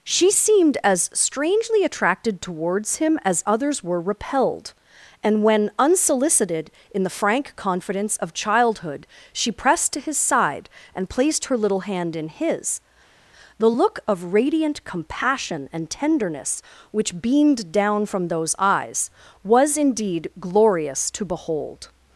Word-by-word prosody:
She 365 +3 +4
seemed 395 -8 +5
as 185 -3 +3
strangely 415 - +2
attracted 205 - -1
towards 180 +4 -3
him 315 0 +1
as 185 -4 +1
others 255 +3 -1
were 175 0 -2
repelled; 210 +8 -3 0.5
and 215 0 +2
when, 215 -1 +3
unsolicited, 265 - +3 0.2
in 195 -2 -2
the 185 - -2
frank 235 +10 -1
confidence 195 +2 -3
of 195 -5 -7
childhood 220 +3 0 0.3
she 235 - 0
pressed 285 +9 +2
to 305 - -4
his 300 0 -4
side, - - +2 0.3
and 185 +1 -6
placed 290 +5 +1
her 255 -2 -1
little 200 -3 0
hand 175 -4 -5
in 155 -1 -7
his, 315 - -3 0.8
the 225 0 +4
look 360 - +1
of 180 -3 -3
radiant 300 +6 +1
compassion 175 - -4
and 165 -1 -7
tenderness 210 - -2 0.3
which 210 -5 -3
beamed 270 - +2
down 210 0 +1
from 195 -4 -4
those 160 -2 -1
eyes 195 +1 +1 0.3
was 260 +9 +4
indeed 220 - -1
glorious 180 -7 +2
to 210 - -6
behold. 165 -4 -7
210 Hz, 135 wpm, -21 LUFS, 180-280 Hz, 0.8 s, seemed